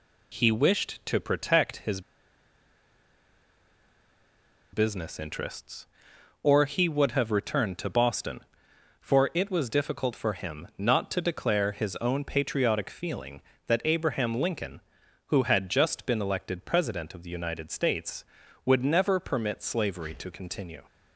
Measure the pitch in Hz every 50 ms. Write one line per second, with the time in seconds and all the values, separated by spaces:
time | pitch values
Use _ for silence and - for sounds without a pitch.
0 | _ _ _ _ _ _ - - 123 113 110 113 135 170 202 - - - - -
1 | _ - - 101 - - 98 - - - 165 165 131 - - - - 113 98 95
2 | 90 _ _ _ _ _ _ _ _ _ _ _ _ _ _ _ _ _ _ _
3 | _ _ _ _ _ _ _ _ _ _ _ _ _ _ _ _ _ _ _ _
4 | _ _ _ _ _ _ _ _ _ _ _ _ _ _ - 104 107 110 101 92
5 | 85 78 - - 78 76 - - - - - - _ - - - - _ _ _
6 | _ - - - - _ _ _ - 143 143 143 147 139 - - 180 170 151 147
7 | 143 123 - 139 120 110 110 101 - - - 143 120 98 92 - - 98 - 120
8 | 120 123 - - - - 65 - - _ _ _ _ _ _ _ _ _ _ _
9 | _ - 139 135 135 139 - 170 196 - 190 175 135 113 - 147 143 - 139 -
10 | - 127 117 - - 113 95 - - 85 76 76 76 - _ - 101 113 127 156
11 | - - - 180 165 175 - - - 120 104 104 101 101 104 - 110 98 98 -
12 | 113 120 131 143 139 - - 143 139 - - 139 127 117 110 107 98 - - -
13 | - 175 139 120 - - 71 - _ - _ _ _ - 117 120 - 156 160 165
14 | 160 156 110 - 127 117 113 117 147 190 113 - - 67 67 - _ _ _ _
15 | _ _ _ _ _ _ 156 135 120 127 120 98 95 87 - 131 156 - - -
16 | - - 120 110 104 98 98 92 _ - 95 90 _ - - 175 165 127 90 90
17 | 78 78 - 87 85 87 85 85 87 82 82 80 80 78 - - - 165 110 80
18 | - - - - - _ _ - - - - _ _ 131 131 127 123 143 156 175
19 | 190 - 190 180 - - - 120 113 104 101 - - - - 117 107 101 90 90
20 | 80 95 98 - - 95 - - 92 87 - - 95 85 80 76 - _ _ _
21 | _ _ _